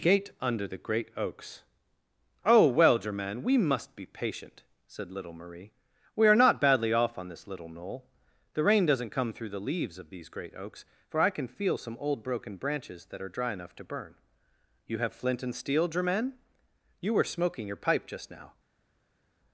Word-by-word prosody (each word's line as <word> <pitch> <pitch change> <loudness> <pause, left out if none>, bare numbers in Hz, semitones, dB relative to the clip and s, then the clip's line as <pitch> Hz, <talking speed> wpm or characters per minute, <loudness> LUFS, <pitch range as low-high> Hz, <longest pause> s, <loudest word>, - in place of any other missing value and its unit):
Gate 200 +3 +4
UNDER 115 -6 -1
THE 95 -1 -9
GREAT 110 +7 -3
OAKS - - -7 0.8
"Oh! 225 -3 +9
well, 145 -2 +7
Germain, 100 +1 -5
we 265 - +3
must 165 - +1
be - - -11
patient," - - -7 0.2
said 90 - -10
little 95 -3 -8
Marie. 85 +5 -14 0.4
"We 220 0 +6
are 210 - +9
not 250 +3 +7
badly 130 -6 +4
off 120 -1 +1
on 90 - -8
this 85 -2 -13
little 95 -5 -10
knoll. 90 +11 -10 0.5
The 155 - +1
rain 205 -1 +5
doesn't 125 -6 +1
come 125 -3 -1
through 110 0 -9
the 100 -1 -7
leaves 120 - -4
of 90 -4 -14
these 85 -2 -13
great - - -10
oaks, - - -12 0.2
for 155 - -3
I 160 - +6
can 150 -10 -6
feel 190 +11 -1
some 115 0 -9
old 145 -6 -2
broken 120 -5 -5
branches 130 - -5
that - - -9
are 95 - -7
dry 125 +5 -3
enough 90 -3 -12
to - - -13
burn. - - -9 0.7
You 115 0 -5
have 115 -2 -1
flint 125 +2 -3
and 125 -1 -4
steel, 155 +5 0
Germain? 185 +10 -1 0.7
You 205 +5 -1
were 220 - +3
smoking 170 - -2
your 100 - -6
pipe - - +1
just - - -10
now." - - -17
120 Hz, 190 wpm, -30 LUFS, 100-160 Hz, 0.8 s, Oh